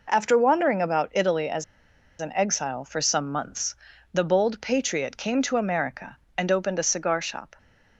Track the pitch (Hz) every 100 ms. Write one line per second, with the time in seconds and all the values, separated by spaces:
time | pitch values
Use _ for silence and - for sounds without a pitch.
0 | - 214 208 233 247 330 330 196 170 160
1 | - - 190 165 151 160 156 _ _ _
2 | _ - 156 180 202 - 143 123 139 160
3 | - 156 143 143 - - - - - -
4 | _ 180 170 185 214 220 - 262 - 160
5 | 135 - 214 254 262 247 202 175 135 -
6 | - - _ - 180 190 190 180 165 175
7 | 170 165 - - - - _ _ _